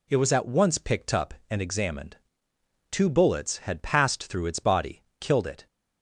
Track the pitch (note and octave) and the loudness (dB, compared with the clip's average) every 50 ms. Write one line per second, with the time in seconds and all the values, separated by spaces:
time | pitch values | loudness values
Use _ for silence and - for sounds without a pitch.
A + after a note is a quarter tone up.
0 | _ _ C#3+ B2+ C3+ C3 C3+ B2+ - A#2+ A#2+ D#3 G#3 F#3 - - _ - A2+ G2+ | _ _ 0 2 2 2 0 0 0 0 2 4 4 4 2 -2 _ -2 -2 -2
1 | - - - F#2 D#2 - - - _ _ A2 G2+ F#2+ F2+ F#2+ G#2 G#2 F2 D#2 C#2+ | -2 -2 -2 -2 -2 -4 -10 -20 _ _ -4 -4 -2 -2 -2 -2 -2 -2 -4 -8
2 | D2+ D#2+ - _ _ _ _ _ _ _ _ _ _ _ _ _ _ _ - - | -12 -14 -18 _ _ _ _ _ _ _ _ _ _ _ _ _ _ _ -2 0
3 | G3 F#3 C3 C#3+ F#3 D3 F2 D2 D2+ - - - - - F2+ E2 - - - D3 | 0 2 4 4 4 4 2 0 -6 -8 -10 -8 -6 -8 -6 -6 -4 0 2 2
4 | C#3 C3 - - - - - F#2 E2 E2+ E2 - _ G#2+ F#2+ F2 D2+ C2+ - _ | 2 2 0 -6 -10 -8 -6 -4 -4 -4 -4 -2 _ 2 2 2 0 -4 -12 _
5 | _ _ _ _ - - D3 B2 F#2 - - - - _ _ _ _ _ _ _ | _ _ _ _ 0 2 2 2 2 -2 -10 -12 -20 _ _ _ _ _ _ _